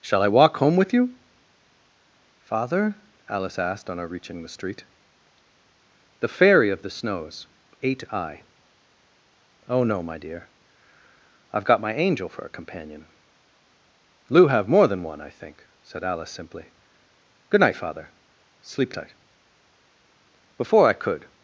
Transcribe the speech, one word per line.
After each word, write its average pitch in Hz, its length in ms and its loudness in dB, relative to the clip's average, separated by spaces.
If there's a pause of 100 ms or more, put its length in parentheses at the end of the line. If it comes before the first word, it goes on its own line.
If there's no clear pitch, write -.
"Shall 98 220 2
I 101 40 4
walk 131 300 6
home 147 180 2
with 190 180 2
you. 247 180 2 (1300)
Father?" 165 540 -2 (340)
Alice 95 300 -4
asked 92 300 -4
on 87 100 -6
our 87 80 -6
reaching 85 340 -10
the 80 80 -14
street. - 360 -10 (1300)
THE 120 80 -2
FAIRY 180 440 4
OF 95 100 -6
THE 98 80 -12
SNOWS 87 580 -8 (360)
eight 131 280 -4
i 82 300 -8 (1300)
Oh, 127 140 2
no, 104 200 0
my 80 140 -10
dear: 80 320 -12 (1040)
I've 104 160 -2
got 110 160 4
my 110 80 -4
angel 131 360 -2
for - 140 -14
a - 140 -16
companion." 78 480 -14 (1200)
"lou 160 180 8
have 110 220 0
more 175 180 6
than 95 140 -2
one, 78 180 -10
I 76 80 -14
think," - 380 -20 (160)
said - 200 -12
Alice 87 280 -6
simply. 85 380 -16 (840)
"Good 202 100 4
night, 131 160 4
Father, 80 340 -10 (520)
sleep - 320 -4
tight." - 180 -12 (1400)
Before 165 320 6
I 101 60 4
could 80 320 -4 (180)